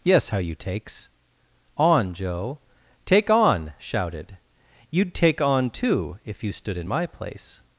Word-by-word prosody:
"Yes 180 -7 +5
how 100 - -1
you 85 -3 -4
takes - - -7 0.7
on, 150 - +4
Joe" 95 - -5 0.5
"Take 205 +3 +5
on!" 210 - +4
shouted. 85 +1 -5 0.5
"You'd 180 +3 0
take 165 -2 +3
on 135 -3 +3
too 205 - -1
if 105 0 -10
you 105 - -2
stood 95 -1 -7
in 90 +1 -7
my 165 - 0
place. - - -11
125 Hz, 145 wpm, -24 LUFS, -, 0.7 s, Yes